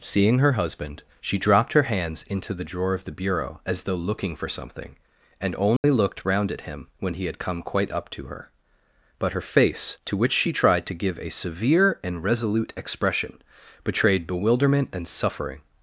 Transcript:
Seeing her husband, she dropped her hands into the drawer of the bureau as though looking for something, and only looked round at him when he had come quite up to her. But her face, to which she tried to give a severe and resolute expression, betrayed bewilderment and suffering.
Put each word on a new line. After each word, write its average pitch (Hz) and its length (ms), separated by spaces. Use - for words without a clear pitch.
Seeing 107 360
her 139 140
husband, 80 500
she - 160
dropped 101 360
her - 100
hands 85 440
into 98 280
the 87 100
drawer 92 300
of 92 100
the 85 60
bureau 78 560
as - 160
though 95 100
looking 90 420
for - 140
something, - 480
and 95 180
only 117 320
looked 107 340
round 98 280
at - 80
him 71 260
when 90 140
he 92 100
had 78 140
come 87 220
quite 98 300
up - 200
to 69 160
her. - 220
But 92 140
her 90 80
face, - 640
to 104 120
which 117 140
she - 220
tried 92 340
to 90 80
give 92 240
a 82 120
severe 135 680
and 87 220
resolute 110 540
expression, - 640
betrayed 95 440
bewilderment 123 680
and 85 140
suffering. 76 520